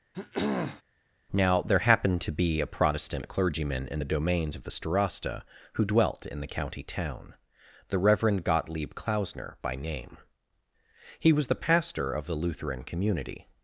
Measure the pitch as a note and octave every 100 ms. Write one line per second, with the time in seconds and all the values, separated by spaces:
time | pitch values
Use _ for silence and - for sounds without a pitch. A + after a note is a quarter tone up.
0 | _ - - - G#3+ G3 D3+ - _ _
1 | _ _ _ G2+ F#2 F#2 - F#2+ A#2 A2+
2 | G2 F2+ - D2 E2+ D#2 C#2+ - E2+ D2+
3 | - C#2+ - - F#2 D#2+ D2 C2 C2 D2+
4 | C#2 D2+ E2 F2 D#2 - - - D#2+ F#2
5 | G2 - C#2+ G#1+ - - - - G2+ G#2+
6 | E2+ - - D2 C#2+ - C#2+ - - -
7 | D3+ B2+ - - _ _ - - _ F#2+
8 | G2+ G#2+ A2 G2 F2 E2 - D#2+ C#2+ -
9 | - G#2+ G2 - G1+ - B1+ B1+ D#2 C#2+
10 | A1+ - - _ _ _ _ _ _ _
11 | - - D#3+ D3+ C#3+ A#2 - E3+ - -
12 | C2+ C2 D2+ D#2 E2+ D#2 D2+ B1+ - E2+
13 | G2+ F2 B1+ - - _